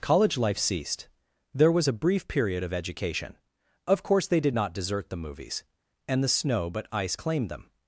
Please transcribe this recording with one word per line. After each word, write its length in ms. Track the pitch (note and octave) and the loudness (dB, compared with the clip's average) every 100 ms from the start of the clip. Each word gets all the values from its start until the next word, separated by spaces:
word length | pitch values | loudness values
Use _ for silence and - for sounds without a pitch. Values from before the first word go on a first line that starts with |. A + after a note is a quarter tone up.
"College 360 | - E3+ G#3+ C3 | 4 4 4 2
life" 200 | A2 - | 0 0
ceased; 500 | - F2 C#2+ - - _ _ _ _ | -2 -2 -4 -10 -10 _ _ _ _
there 180 | C3 D#3+ | 4 6
was 160 | E3+ C#3+ | 6 2
a 60 | |
brief 340 | A2 E3+ G3 - | 2 2 0 0
period 360 | D3 G#2+ F2+ | 0 0 0
of 100 | F2+ | -2
education. 640 | F2+ F2 F2 F2+ D#2 - - _ _ _ _ - | -4 -4 -6 -4 -4 -8 -14 _ _ _ _ 0
Of 160 | F#3+ | 0
course, 240 | - G3 - | 4 2 4
they 120 | E3+ | 2
did 160 | C#3+ | 2
not 200 | A#2+ G2+ | 0 -2
desert 380 | F2+ F2+ G2+ - | -4 -4 -4 -4
the 60 | F2 | -8
movies, 480 | D#2 C#2 A#1 - _ _ _ _ - | -8 -10 -10 -10 _ _ _ _ -2
and 140 | C3 | 0
the 60 | C3+ | 2
snow 420 | - D3 A2+ F2 | 0 0 0 0
but 160 | F#2 - | -4 -4
ice 240 | G#2+ F#2+ | -4 -2
claimed 360 | - D#3+ D#3+ G#2+ | -4 -2 -2 -2
them. 200 | B1 - _ | -6 -14 _